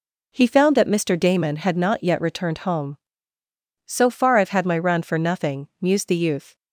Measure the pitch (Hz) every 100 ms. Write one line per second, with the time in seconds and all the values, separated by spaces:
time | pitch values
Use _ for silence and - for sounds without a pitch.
0 | _ _ _ - 247 277 294 285 - 208
1 | - 180 180 185 160 151 190 175 180 233
2 | 175 165 165 - 175 160 190 165 143 143
3 | _ _ _ _ _ _ _ _ - -
4 | 247 - 254 240 190 196 180 165 180 170
5 | - 160 170 180 151 135 143 _ 180 202
6 | - 175 165 139 - _ _